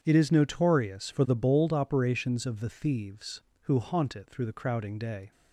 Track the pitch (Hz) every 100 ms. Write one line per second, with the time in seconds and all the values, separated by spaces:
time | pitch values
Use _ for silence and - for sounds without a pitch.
0 | - 156 151 160 143 - 175 156 107 95
1 | - - 131 120 127 143 160 156 139 139
2 | 123 123 131 120 127 107 113 - 151 123
3 | 101 101 - - _ _ - 131 - 175
4 | 135 104 95 - 113 - 131 117 104 107
5 | 113 101 98 _ _